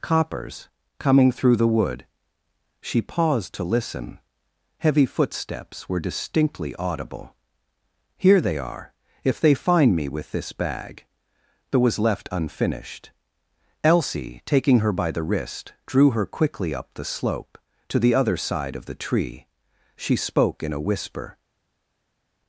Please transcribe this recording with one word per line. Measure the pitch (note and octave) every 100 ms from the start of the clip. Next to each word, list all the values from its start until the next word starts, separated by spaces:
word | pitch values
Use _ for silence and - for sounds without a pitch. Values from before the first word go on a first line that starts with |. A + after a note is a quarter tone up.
Coppers? | - D#3+ D#3+ C2 A#1 - - _ _ _
coming | C#3+ C3+ C3
through | A#2+ B2+ A2+
the | A#2
wood?" | A2+ E2 B1+ - _ _ _ _ _ _ _
She | - A#2+
paused | - - E3 B2+ F#2+
to | -
listen. | F2 A#2 - C2+ A#1 A1 _ _ _ _ _ _
Heavy | D#3 D3
footsteps | C3+ - D3 - - C2 - - -
were | F2+
distinctly | E2+ - - D#3+ D3+ - D2+
audible." | - F2+ D2+ A#1+ G#1+ G1+ _ _ _ _ _ _ _ _ _
Here | F#3 G3
they | A2+ D2+
are. | B1 A1 - _ _ _
If | C3+ -
they | D#3
find | C#3 - F3 C3+
me | E2+ C#2+
with | D2 -
this | E2+ -
bag" | - E2+ A#1+ G1+ - _ _ _ _ _ _ _
The | C3
was | B2 G#2+
left | A2 G2+ -
unfinished. | F#2 D#2+ - G#2 B1+ - - - _ _ _ _ _ _ _
Elsie, | D#3 E3+ - D2+ A#1+ A#1+
taking | - C#3 C#3 B2
her | G#2+
by | F#2+ E2+
the | D#2+
wrist, | D#2+ G2 B1 - - _
drew | - C3 C#3+
her | A2+
quickly | G2+ - D#3 - F2
up | C2+ -
the | -
slope, | C#2+ - A#2 C#2 - - _ _ _
to | B2+
the | A#2+
other | A#2+ A2+ F2
side | - E2+ C#2 C2
of |
the | B1
tree. | C2+ - A#2 C2+ B1 _ _ _ _ _ _
She | -
spoke | B2 - - A2 -
in | D2+
a | D2
whisper. | D#2+ G2+ - D#2 A1+ - _ _ _ _ _ _ _ _ _ _